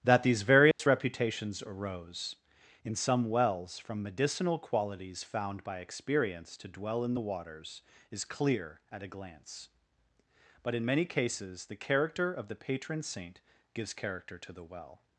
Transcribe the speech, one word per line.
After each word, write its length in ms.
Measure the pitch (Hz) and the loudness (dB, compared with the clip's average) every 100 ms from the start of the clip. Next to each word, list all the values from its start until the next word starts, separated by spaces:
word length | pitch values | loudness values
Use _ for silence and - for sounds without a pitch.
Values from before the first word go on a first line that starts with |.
That 200 | 127 123 | 8 6
these 180 | 131 113 | 8 2
various 460 | 98 139 151 - | 8 10 10 8
reputations 760 | 143 127 127 - 117 - 107 98 | 4 4 2 0 -2 -2 -6 -6
arose 760 | 107 95 101 90 85 87 - - _ _ - - | -8 -6 -6 -6 -10 -10 -10 -12 _ _ -20 -10
in 100 | 110 | -6
some 360 | - - 127 113 | -2 2 2 4
wells 500 | 117 120 92 90 - | 4 4 2 -6 -12
from 240 | - 104 | -8 -6
medicinal 560 | 101 92 143 - 180 165 | -4 0 -2 0 0 -2
qualities 640 | - 113 104 95 92 90 | 0 0 0 -6 -10 -10
found 400 | - 110 101 98 | -6 -4 -4 -6
by 160 | 104 92 | -6 -8
experience 760 | 90 - - 147 110 87 85 - | -10 -10 0 2 2 -4 -12 -14
to 100 | 101 | -14
dwell 360 | 95 104 117 | -8 -4 -2
in 120 | 120 | 0
the 80 | 123 | -2
waters, 600 | 107 92 82 78 80 - _ - _ | -2 -4 -6 -12 -14 -16 _ -20 _
is 120 | 101 | -10
clear 580 | - - 143 117 80 78 _ | -10 0 2 2 -2 -14 _
at 100 | 104 | -12
a 60 | 98 | -12
glance; 640 | 98 95 78 62 - - _ _ _ _ _ _ _ - _ | -10 -12 -14 -16 -16 -18 _ _ _ _ _ _ _ -20 _
but 120 | 120 | -4
in 100 | 117 | -2
many 200 | 117 143 | 2 2
cases 600 | 175 - 120 - 98 92 - | 2 0 0 -2 -10 -12 -14
the 100 | 101 | -12
character 560 | - 139 156 160 180 | 0 2 2 -2 -4
of 160 | 180 104 | -4 -8
the 80 | 107 | -10
patron 460 | - 135 - 160 | -4 -4 -4 -6
saint 360 | 147 - 87 90 _ _ _ | -6 -10 -12 -16 _ _ _
gives 200 | - 104 | -8 -8
character 440 | - 107 92 - 90 | -6 -6 -6 -10 -14
to 140 | - | -14
the 140 | 90 | -14
well. 340 | 82 87 73 - _ | -14 -14 -14 -20 _